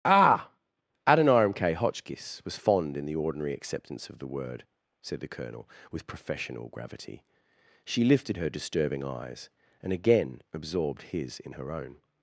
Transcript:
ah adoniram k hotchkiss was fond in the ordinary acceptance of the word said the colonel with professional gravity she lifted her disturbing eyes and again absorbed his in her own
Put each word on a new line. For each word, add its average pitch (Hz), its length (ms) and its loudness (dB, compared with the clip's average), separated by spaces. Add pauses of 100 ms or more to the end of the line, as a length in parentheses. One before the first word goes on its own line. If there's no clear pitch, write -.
ah 180 460 6 (560)
adoniram 131 480 6
k 87 200 2
hotchkiss - 720 -4
was - 140 -10
fond 85 400 2
in 71 80 -6
the 76 100 -4
ordinary 76 380 -2
acceptance - 560 -10
of - 100 -18
the 69 80 -8
word 65 380 -8 (360)
said - 180 -8
the 67 80 -10
colonel 58 420 -12 (220)
with 82 160 -10
professional 64 640 -8
gravity - 540 -14 (600)
she - 180 0
lifted 123 340 4
her 82 120 -2
disturbing 73 540 -2
eyes 62 460 -10 (320)
and 95 120 -4
again 90 480 2 (120)
absorbed 78 500 -4
his 69 360 -8
in - 140 -14
her 69 200 -10
own 71 260 -10 (260)